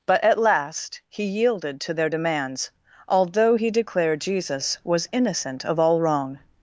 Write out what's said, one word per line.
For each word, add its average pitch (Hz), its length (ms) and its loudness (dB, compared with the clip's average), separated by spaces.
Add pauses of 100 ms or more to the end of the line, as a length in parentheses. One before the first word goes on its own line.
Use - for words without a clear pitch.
But 185 160 2
at 208 160 4
last 160 600 0 (100)
he - 140 -8
yielded 196 580 -2
to 170 120 -6
their 160 160 0
demands, 151 640 -4 (380)
although 196 480 4
he 226 120 0
declared 180 520 0
Jesus 170 640 -4
was 170 260 0
innocent 175 540 -2
of 160 120 0
all 165 240 4
wrong. 143 380 0 (240)